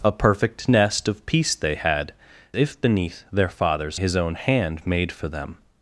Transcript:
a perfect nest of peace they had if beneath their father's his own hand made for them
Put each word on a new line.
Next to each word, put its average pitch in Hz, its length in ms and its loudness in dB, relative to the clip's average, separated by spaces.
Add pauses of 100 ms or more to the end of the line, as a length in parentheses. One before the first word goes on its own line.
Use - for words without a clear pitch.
a 107 80 4
perfect - 560 0
nest 107 400 4
of 104 200 -4
peace 160 260 0
they 76 220 -2
had 73 380 -2 (420)
if 143 240 -2
beneath 95 520 0
their 95 160 2
father's 78 520 -2
his 95 200 -2
own 85 200 0
hand 85 500 -2
made 87 260 0
for - 180 -10
them 76 280 -10 (240)